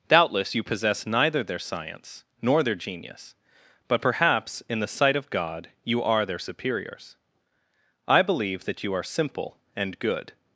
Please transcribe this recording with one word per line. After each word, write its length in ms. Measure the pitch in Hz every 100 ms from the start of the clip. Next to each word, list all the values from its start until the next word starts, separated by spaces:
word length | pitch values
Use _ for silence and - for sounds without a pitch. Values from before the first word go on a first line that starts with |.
| _
Doubtless 480 | 160 170 101 98
you 80 | 117
possess 420 | - 104 107 101
neither 380 | 110 117 151 151
their 160 | 104 90
science 640 | - 87 78 90 - - _ _
nor 220 | 117 151
their 120 | 127
genius, 600 | 98 101 90 - - - _ _ _ _ _ _
but 140 | 120
perhaps 640 | 131 - 170 117 - - -
in 100 | 113
the 80 | 104
sight 280 | - 139
of 140 | 139 135
God 400 | 101 82 82 85 _
you 180 | - 117
are 240 | - 110
their 140 | 98 87
superiors. 760 | - 87 131 113 - - - - _ _ _ _ _ _ _ _ -
I 140 | 143
believe 440 | 185 160 101 95
that 180 | - -
you 100 | 104
are 100 | 95
simple 540 | 85 - 151 - - _ _
and 240 | - 95 87
good. 340 | 113 90 - - _